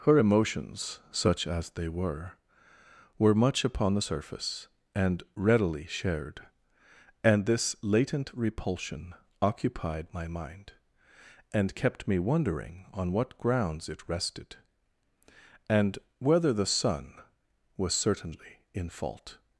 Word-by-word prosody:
Her 150 0 +9
emotions, 105 -5 +3
such - - +2
as 85 0 -4
they 85 -2 -5
were, 90 0 -5 0.8
were 105 -1 +7
much 125 +5 +4
upon 105 -5 +1
the 100 - +1
surface 100 - -4 0.3
and 95 -3 0
readily 95 -7 +3
shared; - - -4 0.8
and 105 -3 +6
this 115 0 +2
latent 130 +6 +1
repulsion 90 -7 -5 0.3
occupied 80 0 -2
my 85 -2 -7
mind, 85 +4 -11 0.8
and 100 -3 +1
kept - - -1
me 95 -3 +3
wondering 95 - -1
on 95 -3 -3
what 125 +4 -1
grounds 95 -10 0
it 75 - -11
rested, - - -4 1.1
and 105 -2 +3 0.2
whether 155 +2 +5
the 100 -4 +1
son - - +1 0.6
was - - 0
certainly - - -2
in 85 -1 -6
fault. 85 - -9
100 Hz, 115 wpm, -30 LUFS, 85-115 Hz, 1.1 s, Her